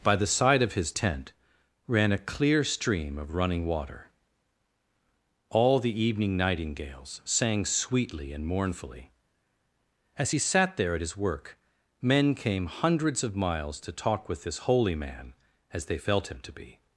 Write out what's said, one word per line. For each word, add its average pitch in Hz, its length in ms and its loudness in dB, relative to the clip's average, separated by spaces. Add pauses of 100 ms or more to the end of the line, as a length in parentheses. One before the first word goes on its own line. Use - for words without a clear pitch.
By 101 120 6
the 98 120 2
side 131 360 6
of 101 100 0
his 87 180 -2
tent 71 440 -2 (520)
ran 107 260 4
a 101 60 2
clear 147 460 0
stream 76 540 -2
of 76 160 -8
running 87 320 2
water. 80 460 -4 (1400)
All 123 300 4
the 113 200 -2
evening 107 380 2
nightingales 76 880 -4
sang 107 400 0
sweetly 82 680 -2
and 76 140 -6
mournfully. 87 680 -4 (1040)
As - 160 -2
he 156 80 0
sat 185 380 2
there 87 180 2
at 82 60 0
his 82 160 -6
work, 95 420 -4 (420)
men 139 360 4
came 95 300 0
hundreds 156 580 0
of 104 120 -4
miles 80 440 -2
to - 120 -10
talk 110 360 -2
with 87 160 -6
this 85 140 -6
holy 120 360 2
man, 65 400 -8 (400)
as - 120 -6
they 82 120 -4
felt 101 320 0
him 62 120 -10
to - 100 -14
be. - 280 -18 (160)